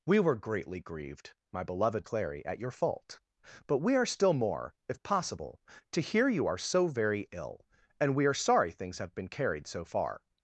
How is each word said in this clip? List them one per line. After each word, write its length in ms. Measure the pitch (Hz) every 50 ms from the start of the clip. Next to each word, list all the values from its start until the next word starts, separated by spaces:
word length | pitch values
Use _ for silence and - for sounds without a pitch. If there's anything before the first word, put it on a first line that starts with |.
| _
We 120 | 151 196 214
were 140 | 185 165 131
greatly 440 | 107 - 110 110 95 - - 92 92
grieved, 560 | - - 85 78 73 69 73 - _ - - _ _ _
my 100 | - 92 92
beloved 440 | 85 90 90 104 113 110 107
Clary, 460 | 87 - - 110 95 76 73 71 -
at 160 | 80 92 -
your 100 | 110 127
fault; 480 | - - 175 147 - - _ - - - _ _ _ _ _ - - - _
but 120 | - 147 127
we 180 | 156 233 269
are 80 | 254 240
still 280 | - - - 202 190 160
more, 400 | 131 117 104 85 64 60 - _ _ _
if 160 | - 131 - _
possible, 560 | - 202 185 165 - 101 80 78 64 - _ _ - - - _ _
to 80 | - 175
hear 300 | 147 - - 214 247 285
you 180 | 233 160 107
are 100 | 78 92
so 300 | 92 - - - 185 180
very 400 | 175 139 120 110 107 104 104 - _ -
ill; 320 | 87 76 57 50 - _ _ _ _ _ _ _ _
and 160 | 147 143 135
we 100 | 143 139
are 80 | 143 135
sorry 380 | - - - 247 226 107 85
things 280 | 87 _ 95 90 90 -
have 140 | 101 90 _
been 140 | 107 95
carried 400 | 95 - - 139 107 82 76 73
so 160 | - - 92 85
far. 380 | - - 104 85 57 50 - _ _ _ _